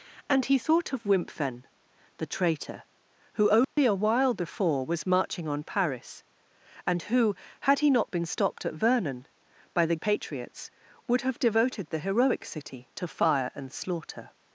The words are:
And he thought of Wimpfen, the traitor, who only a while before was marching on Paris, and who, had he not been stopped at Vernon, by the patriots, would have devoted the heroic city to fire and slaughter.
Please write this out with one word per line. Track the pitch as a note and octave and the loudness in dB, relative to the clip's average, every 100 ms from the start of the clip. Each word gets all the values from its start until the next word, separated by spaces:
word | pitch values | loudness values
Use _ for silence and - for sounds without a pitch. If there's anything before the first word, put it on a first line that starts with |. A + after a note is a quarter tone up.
| - - - | -20 -20 0
And | C4+ | 0
he | B3+ C4+ | 4 2
thought | - D#4+ - | 4 2 2
of | B3 | -6
Wimpfen, | G3+ F#3+ - - C#3 A#2+ - _ _ _ _ - | 2 2 0 -4 -4 -4 -16 _ _ _ _ -10
the | |
traitor, | D#3+ - F3 D#3+ - - - _ _ _ _ | -8 -2 0 0 -6 -12 -16 _ _ _ _
who | - G#3 | 0 4
only | A3 C4 - | 4 4 2
a | C4 | 2
while | G3 G#3 A#3 C4+ | 2 0 2 0
before | G3 E3+ - F#3 C#3 | 0 -6 0 0 0
was | C3 E3 | 0 -2
marching | - F#3 - - D#3 | 2 2 0 -4 -4
on | D3 | -4
Paris, | D3+ G#3 E3+ B2 - - _ _ _ _ - - | -4 -2 -2 -2 -10 -20 _ _ _ _ -20 -8
and | - F3 | -2 -2
who, | - B3 A3+ G3 - - | 0 2 2 0 -12 -2
had | - C#4+ | 2 4
he | D4 | 4
not | C4 - | 2 2
been | F3 | -2
stopped | E3+ - G3 - | -4 0 -2 0
at | E3 | -6
Vernon, | D#3 A3 B3 E3+ B2+ C3+ _ _ _ _ | 0 2 2 0 -6 -12 _ _ _ _
by | - | -2
the | D#3+ E3 | 0 0
patriots, | G#3+ G#3 - C#3 - - - _ - - - | 0 -2 -4 -8 -8 -14 -18 _ -20 -16 -2
would | A#3+ | 0
have | B3+ B3 | 0 0
devoted | A#3+ G#3+ B3 - E3+ | 2 2 2 -2 -4
the | D#3 | -4
heroic | E3+ G3+ C4 - | 0 2 2 0
city | - D#3 - B2 C3 | -6 -10 -10 -14 -14
to | - E3+ | -8 -8
fire | - E3 C#3+ B2+ | 0 2 2 -2
and | - C3 | -6 -10
slaughter. | - - E3+ - - A#2 _ _ | -8 -6 -6 -6 -14 -14 _ _